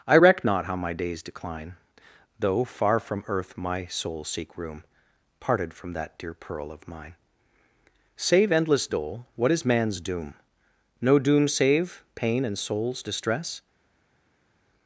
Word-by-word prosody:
I 155 Hz, -, +9 dB
reck 180 Hz, +3 st, +9 dB
not 95 Hz, -3 st, +2 dB
how 90 Hz, -, -4 dB
my 85 Hz, -2 st, -4 dB
days 85 Hz, 0 st, -5 dB
decline, 80 Hz, +1 st, -11 dB, 0.6 s
Though 95 Hz, +6 st, +1 dB
far 115 Hz, -3 st, +1 dB
from 105 Hz, -1 st, -7 dB
earth 95 Hz, -3 st, -4 dB
my 90 Hz, 0 st, -4 dB
soul 80 Hz, -3 st, -5 dB
seek -, -, -6 dB
room, 80 Hz, -2 st, -10 dB, 0.5 s
Parted -, -, -1 dB
from 90 Hz, -, -11 dB
that 80 Hz, -2 st, -8 dB
dear 85 Hz, -2 st, -9 dB
pearl 75 Hz, -2 st, -10 dB
of 75 Hz, 0 st, -17 dB
mine. 80 Hz, 0 st, -14 dB, 1.0 s
Save 195 Hz, +5 st, +4 dB
endless 155 Hz, -5 st, +3 dB
dole 110 Hz, +12 st, -5 dB
what 120 Hz, +4 st, +2 dB
is 165 Hz, -3 st, +1 dB
man's 115 Hz, -6 st, +2 dB
doom?" 85 Hz, -4 st, -6 dB, 0.7 s
"No 135 Hz, +4 st, +6 dB
doom 145 Hz, +1 st, +4 dB
save 145 Hz, +5 st, +2 dB
pain 120 Hz, +3 st, 0 dB
and 100 Hz, -5 st, -4 dB
soul's 115 Hz, +7 st, -3 dB
distress?" 110 Hz, -, -3 dB
100 Hz, 145 wpm, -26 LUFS, 85-130 Hz, 1.0 s, I